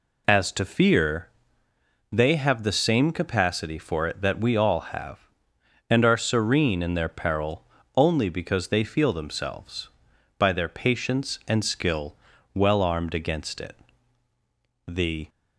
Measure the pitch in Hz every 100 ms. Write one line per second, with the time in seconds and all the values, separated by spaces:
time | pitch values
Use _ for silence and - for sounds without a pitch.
0 | _ _ - 101 92 - 95 - 196 139
1 | 78 80 - _ _ _ _ _ _ _
2 | _ 104 123 156 139 120 107 - - 113
3 | 151 160 165 110 90 - 78 87 - 80
4 | 82 - 98 92 117 110 107 82 - -
5 | 73 - _ _ _ _ _ _ _ 117
6 | 117 117 - 120 110 143 143 90 85 85
7 | 82 - 87 78 78 78 _ _ _ -
8 | 160 160 101 87 87 95 - 107 110 -
9 | 147 85 76 - 69 50 - - - _
10 | _ _ _ _ 98 90 82 - 127 120
11 | - 131 139 - - 110 107 - 90 78
12 | 73 - _ _ _ 95 98 104 90 85
13 | 85 85 80 78 - - - - _ _
14 | _ _ _ _ _ _ _ _ - 90
15 | 85 80 76 _ _